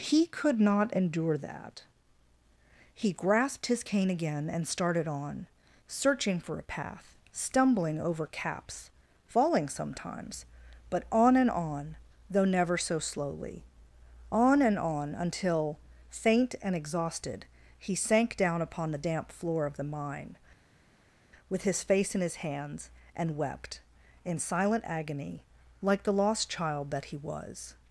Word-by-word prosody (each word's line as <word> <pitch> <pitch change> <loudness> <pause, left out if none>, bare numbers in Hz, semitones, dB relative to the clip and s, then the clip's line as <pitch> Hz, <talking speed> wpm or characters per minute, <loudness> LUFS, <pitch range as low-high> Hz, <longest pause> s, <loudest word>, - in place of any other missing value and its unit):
He 310 +2 +5
could 295 -7 0
not 210 +1 +5
endure 165 -4 +1
that. - - -13 1.1
He 215 -5 -1
grasped 215 - +2
his 240 -1 +1
cane 200 -4 +1
again 155 -4 -3
and 165 -1 -3
started 170 -2 0
on, 145 +6 -7 0.4
searching 270 -10 +2
for - - -8
a - - -11
path, - - -9 0.2
stumbling 215 - +3
over 165 -2 -2
caps, - - -7 0.4
falling 245 - +3
sometimes, 70 - -8 0.4
but - - -1
on 240 +3 +8
and 255 -2 +6
on, 155 -3 -5 0.3
though 195 0 +4
never 180 -2 +3
so 165 -1 0
slowly; 145 - -6 0.7
on 260 +6 +7
and 215 -6 +4
on 150 -3 -3
until, 165 -3 -1 0.3
faint 230 - +3
and 195 -3 -1
exhausted, 165 +1 -4 0.3
he 195 - -5
sank 225 +5 +3
down 170 -4 +2
upon 165 -1 -4
the 145 +2 -6
damp 160 -2 -3
floor 165 -3 -2
of 145 0 -7
the 140 - -5
mine, 145 -1 -8 1.1
with 190 -1 -3
his 190 -4 +1
face 195 +1 +3
in 200 - 0
his 170 -2 -1
hands, 145 - -7 0.2
and 165 -2 -2
wept, 150 -2 -6 0.4
in 175 -2 -3
silent 195 +8 +1
agony, 150 - -6 0.4
like 200 0 +2
the 210 - +2
lost 205 +2 +2
child 150 -4 -3
that 140 -1 -4
he 155 - -10
was. 105 - -10
170 Hz, 140 wpm, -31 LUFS, 150-205 Hz, 1.1 s, on